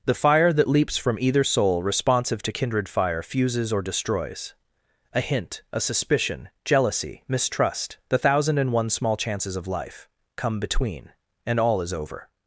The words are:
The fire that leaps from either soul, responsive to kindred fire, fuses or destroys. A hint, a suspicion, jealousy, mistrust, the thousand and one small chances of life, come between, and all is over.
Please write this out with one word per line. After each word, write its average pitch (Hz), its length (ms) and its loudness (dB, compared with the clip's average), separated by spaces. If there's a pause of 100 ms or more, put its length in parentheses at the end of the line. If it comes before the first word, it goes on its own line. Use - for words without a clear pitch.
The 127 100 2
fire 156 360 4
that 147 160 4
leaps 147 300 2
from 117 220 -2
either 131 240 2
soul, 92 400 2
responsive 120 600 0
to - 80 -4
kindred 110 380 -2
fire, 87 340 0
fuses 120 480 -2
or 101 120 0
destroys. 90 720 -4 (580)
A 123 80 0
hint, - 420 -4 (120)
a 120 80 -2
suspicion, - 640 -2 (160)
jealousy, 123 640 0
mistrust, - 680 -2 (100)
the 127 100 2
thousand 147 420 2
and 131 140 0
one 113 180 2
small 110 260 0
chances 98 400 -4
of 87 100 -6
life, 87 420 -8 (280)
come 110 240 -2
between, 98 540 0 (320)
and 117 120 0
all 113 240 2
is 85 100 -4
over. 78 360 -8 (200)